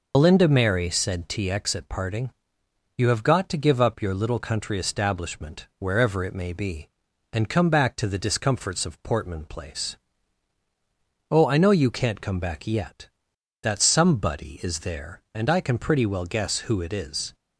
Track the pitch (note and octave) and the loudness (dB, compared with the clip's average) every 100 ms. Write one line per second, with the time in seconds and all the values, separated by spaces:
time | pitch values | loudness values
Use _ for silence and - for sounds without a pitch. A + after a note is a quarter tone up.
0 | _ C#3 E3 F#3 F3 C3+ A2+ F2+ F2 - | _ 4 6 8 6 6 4 0 -2 -2
1 | - F2+ F2 - F#2+ G2+ - F#2+ - - | -2 -4 -6 -4 -2 -2 -4 -6 -6 -6
2 | F#2 G#2+ B2+ _ _ _ _ _ _ - | -4 -4 -8 _ _ _ _ _ _ 0
3 | A#2+ A#2 D3+ E3+ F#3+ D#3 D3 B2+ A#2+ - | 0 2 2 2 0 0 2 4 2 2
4 | G2+ F#2+ A2+ A#2+ - A2 - G2+ - - | -4 -2 0 -2 -2 -4 -2 -6 -4 -2
5 | G2+ F#2 E2+ - - - - _ F#2+ G2 | -2 -2 -6 -10 -12 -14 -20 _ -2 0
6 | B2 G2 F#2 G2 F2+ E2+ G2+ D#2 - _ | 0 0 -6 -6 -8 -6 -6 -6 -14 _
7 | _ _ _ A2+ A2 F3 F3 D#3 B2+ - | _ _ _ -2 0 2 4 4 2 -2
8 | G#2 F#2+ G#2 - C3+ B2 - F2+ F2+ - | -4 -2 -2 -2 -2 -2 -4 -6 -8 -10
9 | - A2+ F2+ E2 D#2 - D2+ - - - | -4 -4 -2 -10 -10 -14 -12 -10 -10 -12
10 | _ _ _ _ _ _ _ _ _ _ | _ _ _ _ _ _ _ _ _ _
11 | _ _ _ D#3 C#3+ C#3+ G3 F#3+ B2+ - | _ _ _ 4 4 4 6 6 4 2
12 | B2 G2+ - F#2+ F2+ E2 - A2 F2 _ | -2 -2 -4 -2 -4 -6 -4 -4 -4 _
13 | - _ _ _ _ _ A#2 G#2 - - | -20 _ _ _ _ _ -6 0 2 4
14 | F3+ B2+ F2 D2+ D2 D2 F#2 E2 F#2 D#2 | 4 4 0 -4 -12 -8 -8 -6 -6 -8
15 | D2 - _ G#2+ A2+ F3+ - A#2+ - D3+ | -10 -16 _ -4 0 0 0 -2 0 2
16 | A2 F#2+ F2 A2+ G2 - - G#2 E2+ G2+ | 2 -2 -4 -4 -2 -4 -2 -2 -2 -6
17 | - - - _ _ | -6 -10 -10 _ _